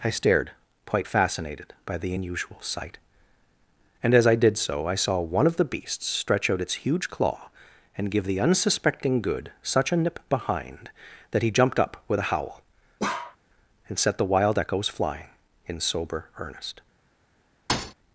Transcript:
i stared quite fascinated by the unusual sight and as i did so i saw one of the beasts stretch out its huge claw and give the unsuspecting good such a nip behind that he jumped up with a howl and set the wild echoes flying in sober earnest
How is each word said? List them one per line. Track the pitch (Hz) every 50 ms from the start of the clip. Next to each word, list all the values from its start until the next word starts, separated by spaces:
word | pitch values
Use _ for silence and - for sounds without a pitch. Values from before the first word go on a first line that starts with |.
| -
i | 113
stared | 107 - - 110 92 76 64 - - _ _ _ _ _ _
quite | - - 101 90
fascinated | - - 107 95 87 - - 82 76 73 - - _ - _ _
by | - 90
the | 85 87 92 90
unusual | 92 92 87 90 87 - - - -
sight | - - - - 78 78 - - _ _ _ _ _ _ _ _ _ _ _ _ _ _ _ _ _ _ _ _
and | - 117 123
as | 120 113 117
i | 113
did | 117 113 110 104
so | - - - 73 73 76
i | 85 95
saw | 95 - - 95 90
one | 85 80 82 98 131 165
of | 165
the | - 170
beasts | 131 - - - - - - -
stretch | - - - - - 107 101 - -
out | 101 90
its | 92 - - - -
huge | 127 139 180 - -
claw | - - 113 76 - - - - _ - - - - - _ _ _
and | - 101 101
give | 92 104 92
the | 95 98 92
unsuspecting | 107 165 185 - - 214 - - - 156 - - - 135 131 123
good | 98 95 73 64 - - - _ -
such | - - 131 131 -
a | 175
nip | 170 160 170 - - _ _
behind | 135 117 - - 95 78 64 62 69 - - - _ - - - - - - _
that | - 127
he | 117 113
jumped | 101 127 127 127 - 123
up | 90 - - - _ _
with | 104 104
a | 101 -
howl | 92 78 69 - - - _ _ _ _ _ _ _ _ - - - - - - - _ _ _ _ _ _ _ _ _ _ -
and | 104 -
set | - 107 -
the | - 107
wild | 92 95 92 101 104 110
echoes | 101 - - 95 95 101 -
flying | - - 95 78 71 78 80 - _ _ _ _ _ _ _
in | - 85 82
sober | - - - 85 82 80 82 80 - - _ -
earnest | - 73 64 - - - - - _ _ _ _ _ _ _ _ _ _ _ _ _ _ _ _ _ - - - - - - _ _ _